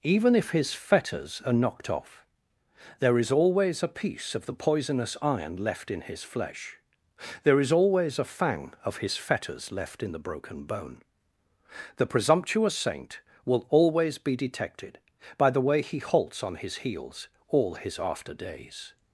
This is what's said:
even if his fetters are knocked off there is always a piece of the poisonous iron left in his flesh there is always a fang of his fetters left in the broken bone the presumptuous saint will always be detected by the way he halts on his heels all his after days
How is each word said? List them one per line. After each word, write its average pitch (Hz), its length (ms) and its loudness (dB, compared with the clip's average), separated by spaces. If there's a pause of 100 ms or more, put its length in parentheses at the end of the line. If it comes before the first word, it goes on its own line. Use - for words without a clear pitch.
even 214 320 4
if - 140 4
his 156 240 0
fetters - 720 0
are 127 80 4
knocked 117 340 2
off - 380 -6 (720)
there 123 220 4
is 113 120 0
always 180 520 2
a 170 40 -2
piece - 460 -6
of - 140 -6
the 143 60 -8
poisonous 135 680 0
iron 90 360 -2
left 101 340 -4
in 87 100 -4
his - 220 -12
flesh - 580 -10 (640)
there 143 160 6
is 135 120 2
always 180 460 4
a 139 80 0
fang 104 480 -2 (100)
of - 140 -4
his - 180 -4
fetters - 560 -4
left 95 300 -8
in 101 100 -4
the 80 140 -10
broken 73 380 -10
bone 73 400 -10 (960)
the 127 120 0
presumptuous 175 680 2
saint - 460 -6 (240)
will 123 240 0
always 160 500 4
be 131 200 -2
detected - 600 -8 (380)
by 135 120 6
the 127 140 2
way 147 180 2
he 143 180 -6
halts - 440 0
on 90 120 -6
his - 220 -10
heels 80 500 -8 (220)
all 107 240 2
his - 260 -10
after - 340 -6
days - 600 -14 (200)